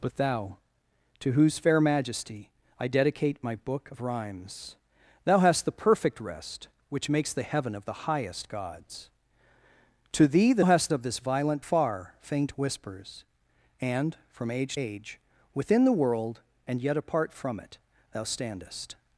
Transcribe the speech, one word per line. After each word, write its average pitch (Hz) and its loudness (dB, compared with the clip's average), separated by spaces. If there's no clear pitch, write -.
But - -4
thou, 117 -2
To 139 -2
whose 151 4
fair 160 4
majesty 123 0
I 123 -4
dedicate 139 0
My 117 -4
book 135 -8
of 127 -14
rhymes 104 -8
thou 185 6
hast 180 4
the - 0
perfect - 2
rest 85 -12
Which 143 -6
makes 151 0
the 127 -4
heaven 123 -4
of 101 -12
the - -10
highest 135 -4
gods! 87 -12
To 156 8
thee 190 4
the 208 4
hast 180 6
of 139 0
this 120 -6
violent 143 -2
far, 113 -2
faint 143 -4
whispers; 101 -8
and, 131 -2
from 117 -8
age 131 -4
age, 107 -10
Within 208 4
the 262 6
world 117 0
and 123 -4
yet 147 0
apart 160 -2
from 120 -6
it, - -18
Thou 110 -6
standest! - -8